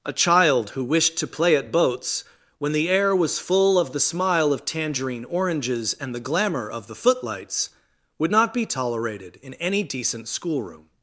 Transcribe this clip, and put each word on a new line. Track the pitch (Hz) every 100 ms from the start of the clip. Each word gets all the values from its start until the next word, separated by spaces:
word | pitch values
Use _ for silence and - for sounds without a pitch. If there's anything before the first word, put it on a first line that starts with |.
A | -
child | - 175 175 170 127 104
who | 139
wished | 123 160 - -
to | 151
play | - 175
at | 147 123
boats, | 160 147 - - - - _ _ _
when | 147
the | 151 165
air | 190 196
was | 190 160 -
full | - 190 196 185
of | 143
the | 139
smile | - 170 190 170 151
of | 139
tangerine | - 160 156 135 131 120
oranges | 123 175 185 160 123 120 107 -
and | 135
the | 123
glamour | 120 165 208 147 110
of | 117 104
the |
footlights, | 110 240 254 120 98 - - - _ _ _ _ _
would | 165
not | 208 226
be | 247
tolerated | 208 - 123 117 113 101 92 -
in | 135
any | 131 175 196
decent | 185 127 120 117 113
schoolroom. | - 170 147 98 78 78 _